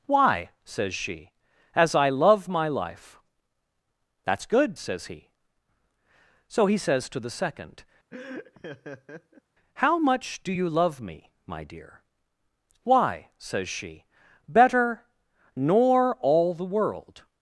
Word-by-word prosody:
"Why," 280 -2 +3 0.2
says - - -5
she, - - -8 0.4
"as 165 -2 +4
I 140 -1 +4
love 185 +8 +4
my 165 -4 -2
life." 90 - -8 1.0
"That's 95 +1 -3
good," 270 +8 +1
says - - -8
he. - - -17 1.2
So 220 -4 +2
he 210 +2 +2
says 130 - -2
to - - -8
the 120 - -10
second, - - -8 1.9
"How 300 +6 +2
much 260 -4 -1
do 190 - -6
you 180 -1 -2
love 165 -2 0
me, 95 -9 -16
my 80 - -12
dear?" 75 - -20 0.8
"Why," - - +2
says - - -7
she, 80 -1 -10 0.4
"better 240 +4 +4 0.5
nor 245 - +3
all 170 +3 +2
the 180 +3 -8
world." 215 - -4
185 Hz, 115 wpm, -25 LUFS, -, 1.9 s, as